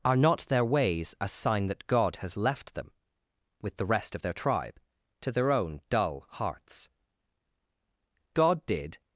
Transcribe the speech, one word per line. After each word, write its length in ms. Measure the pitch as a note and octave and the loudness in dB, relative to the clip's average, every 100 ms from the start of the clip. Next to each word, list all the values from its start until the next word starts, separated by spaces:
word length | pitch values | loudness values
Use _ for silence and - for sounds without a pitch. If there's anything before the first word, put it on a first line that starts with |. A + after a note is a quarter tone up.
Are 140 | B2+ C3 | 4 4
not 300 | D3+ - - | 4 4 0
their 180 | B2+ | 0
ways 480 | A#2 C#3+ A2+ E2+ E2 - | 2 2 2 0 -4 -6
a 60 | G2+ | -6
sign 400 | - B2+ G#2 G2 | -2 0 0 0
that 180 | - | -4
God 320 | - B2 G2 - | 0 2 2 -2
has 180 | F#2 | -8
left 380 | - A2+ C#3 - | -2 -2 -2 -10
them 180 | - C2+ _ _ _ _ _ _ _ | -12 -14 _ _ _ _ _ _ _
(with 160 | G#2 - | -10 -4
the 80 | |
rest 300 | F#2+ G#2+ - | 0 0 -2
of 80 | F#2 | -6
their 100 | F2+ | -6
tribe) 460 | - C#3+ G#2+ A#1 - _ _ _ _ | -2 -2 -2 -4 -16 _ _ _ _
to 100 | - | -4
their 200 | B2 C3 | -2 0
own 300 | C3+ E2+ D2+ _ | 0 -2 -6 _
dull 340 | A#2 F2+ C#2 - | 0 0 -4 -14
hearts? 640 | - G#2 - _ - - _ _ _ _ _ _ _ _ _ _ _ _ _ _ | -6 -6 -6 _ -12 -12 _ _ _ _ _ _ _ _ _ _ _ _ _ _
God 320 | - D#3+ F3 | 2 4 2
did 320 | - E2+ D2 - _ | -2 -4 -4 -12 _